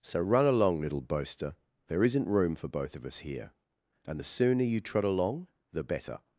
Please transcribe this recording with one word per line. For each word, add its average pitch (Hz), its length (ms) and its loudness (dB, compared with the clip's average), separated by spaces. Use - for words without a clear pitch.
So - 180 -4
run 113 260 4
along, 104 360 4
little 73 200 -2
boaster! 73 540 -4
There 87 160 0
isn't 123 240 2
room 92 280 2
for 78 120 -10
both 69 280 -6
of 65 100 -12
us 65 140 -8
here, 65 320 -10
and 78 140 -6
the 73 60 -8
sooner 127 400 2
you 117 160 0
trot 107 240 -2
along 101 440 0
the 80 120 -4
better." 65 360 -6